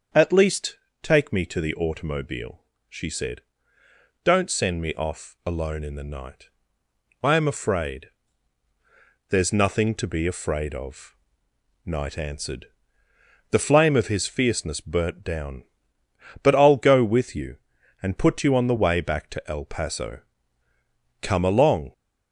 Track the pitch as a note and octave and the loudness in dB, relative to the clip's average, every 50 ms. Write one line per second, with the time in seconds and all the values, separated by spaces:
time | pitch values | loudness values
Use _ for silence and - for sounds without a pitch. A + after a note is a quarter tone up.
0 | _ _ _ D#3 D#3 - F3+ F#3+ G3+ G3 - - - - - _ _ _ _ _ | _ _ _ 4 4 6 6 4 4 4 2 -4 -8 -12 -14 _ _ _ _ _
1 | - - D#3+ D3+ C#3+ - - F#2+ F2 - - F2+ D#2+ D#2 - - E2+ D#2+ D#2 - | 0 2 2 2 2 2 -2 -2 -2 -2 -4 -4 -4 -4 -2 -2 -4 -4 -4 -6
2 | - D#2 C#2+ C#2+ C2+ - C2+ A#1+ A1+ B1 - _ _ _ _ _ _ _ - - | -8 -6 -6 -6 -6 -8 -8 -10 -10 -12 -14 _ _ _ _ _ _ _ -12 -10
3 | - D#2+ - - - B1+ B1 - _ _ _ _ _ _ _ _ _ _ _ _ | -10 -8 -6 -6 -8 -8 -8 -12 _ _ _ _ _ _ _ _ _ _ _ _
4 | _ _ _ _ _ E3+ F3+ F#3 F3+ - - - A2+ F#2 F2 E2+ E2 D#2+ - - | _ _ _ _ _ 2 2 2 0 -2 -4 -2 -2 -2 -2 -2 -4 -6 -4 -4
5 | D#2 D#2 D2+ - - - _ _ _ F2 F2 D#2+ D#2+ D#2 D#2 D#2 D2+ D2 C#2+ C#2+ | -4 -6 -6 -8 -16 -20 _ _ _ -6 -4 -4 -4 -4 -6 -6 -8 -10 -10 -10
6 | C#2+ C#2+ D2 C2+ C2 C2 - _ - _ _ _ _ _ _ _ _ _ _ _ | -10 -10 -12 -12 -14 -14 -18 _ -20 _ _ _ _ _ _ _ _ _ _ _
7 | _ _ _ _ - C#3 D#3 E3 D#3 D3 C3 - - - G2 F2 D#2+ C#2+ C2 C2+ | _ _ _ _ -2 0 0 2 0 -2 -4 -4 -2 -2 -2 0 -2 -4 -8 -10
8 | - _ _ _ _ _ _ _ _ _ _ _ _ _ _ _ _ _ _ _ | -16 _ _ _ _ _ _ _ _ _ _ _ _ _ _ _ _ _ _ _
9 | _ _ _ _ _ _ G2+ F#2+ F2+ - - G#2 G2+ F#2+ - - G#2+ A2 A2 - | _ _ _ _ _ _ 0 0 2 2 2 2 2 2 2 0 0 0 -2 -4
10 | - F2+ - E2 E2 F2 - - - - D#2 D2+ D2+ D2 C#2+ C2 C2+ C2+ B1+ - | -6 -6 -4 -4 -4 -4 -4 -4 -6 -4 -4 -4 -4 -6 -8 -10 -10 -12 -14 -16
11 | - - _ _ _ _ _ _ _ _ _ _ _ _ _ _ _ F2+ D#2+ D2 | -20 -20 _ _ _ _ _ _ _ _ _ _ _ _ _ _ _ -6 -6 -4
12 | C#2+ C#2 - E2+ D#2 C#2+ D2 D2+ - - C#2 B1 - _ _ _ _ _ _ _ | -4 -6 -6 -8 -8 -8 -8 -10 -10 -10 -10 -12 -12 _ _ _ _ _ _ _
13 | _ _ _ _ _ _ _ _ _ _ - A2 - - C#3 D3+ D#3+ D#3 C#3+ B2 | _ _ _ _ _ _ _ _ _ _ 0 0 4 6 6 6 6 6 4 2
14 | G#2 - G#2+ F#2 - - - - B2+ A#2+ G#2 - - D#2 D2+ - _ - D#2 F2 | 2 2 -2 -4 -4 -4 -2 0 0 0 0 -2 -6 -8 -10 -8 _ -2 -2 0
15 | E2+ F2 - - - - E2 D#2 D2 C#2+ C2+ B1+ - _ _ _ _ _ _ _ | 0 0 -4 -8 -8 -8 -6 -6 -8 -10 -12 -14 -18 _ _ _ _ _ _ _
16 | _ _ _ _ - - - - _ C#3 B2+ C3+ C#3+ D3 D3 B2+ - C#3 C#3 C3 | _ _ _ _ -20 -20 -20 2 _ 4 6 8 8 8 6 6 6 6 6 6
17 | A#2+ G2+ A2 B2 B2 - - E2 C2+ B1 C2+ _ _ _ _ _ _ _ _ _ | 4 4 2 0 0 -2 -8 -10 -10 -10 -12 _ _ _ _ _ _ _ _ _
18 | - F#2+ F#2+ - - E3 D#3+ - - C#3+ C3 B2+ B2 B2 B2 A2+ G2 E2+ F2 F2 | -6 -6 -2 2 2 2 2 2 0 2 2 2 2 0 2 2 2 2 2 0
19 | D#2+ - D2+ D2+ - _ - - - - D#2 D2 C#2 _ - - D#2+ C#2+ - - | -2 -2 -6 -6 -6 _ -12 -12 -8 -8 -8 -8 -8 _ -8 -6 -6 -6 -6 -8
20 | C2 G#1+ A#1 - _ _ _ _ _ _ _ _ _ _ _ _ _ _ _ _ | -8 -10 -10 -14 _ _ _ _ _ _ _ _ _ _ _ _ _ _ _ _
21 | _ _ _ _ - - G#2 F2+ F2+ F#2 G2 A#2 C#3+ D#3 A#2+ E2 C#2+ C2 _ _ | _ _ _ _ -4 -2 0 0 2 2 4 4 4 4 2 0 -4 -12 _ _
22 | _ _ _ _ _ _ | _ _ _ _ _ _